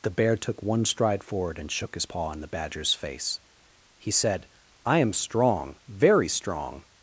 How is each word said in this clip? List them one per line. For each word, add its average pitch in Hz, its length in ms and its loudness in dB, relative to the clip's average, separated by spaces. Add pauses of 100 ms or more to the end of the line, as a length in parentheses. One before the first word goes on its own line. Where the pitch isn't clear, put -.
The 104 80 0
bear 113 240 2
took - 280 -6
one 110 220 0
stride 104 380 0
forward 90 360 -4
and 76 120 -10
shook - 220 -6
his 85 140 -6
paw 82 260 -4
in 78 100 -10
the 76 60 -10
badger's 78 480 -2
face. - 460 -6 (560)
He - 160 -4
said: 95 340 2 (380)
"I 143 140 4
am 113 140 4
strong, 98 760 0
very 117 400 4
strong!" 73 560 -4 (180)